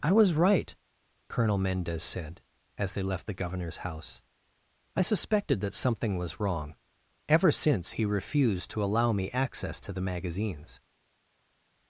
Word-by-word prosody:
"I 150 - +3
was 205 -3 +6
right," 180 +5 +3 0.5
Colonel 110 -4 +1
Mendez 90 -3 -2
said, 85 -2 0 0.4
as 100 -1 -2
they 100 - -2
left 95 -1 -4
the 105 - -5
governor's 90 -2 -5
house. 80 -3 -8 0.7
"I 185 - +3
suspected 200 - +2
that 100 -1 -3
something 115 -5 +1
was 90 -1 -5
wrong, 80 -7 -3 0.5
ever 165 +5 +6
since 110 - +3
he 110 - -1
refused 105 - 0
to 105 - -2
allow 115 +4 +2
me 95 -3 -1
access 130 0 -1
to 100 - -5
the 95 - -5
magazines. 90 - -5
100 Hz, 145 wpm, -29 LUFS, 90-125 Hz, 0.7 s, was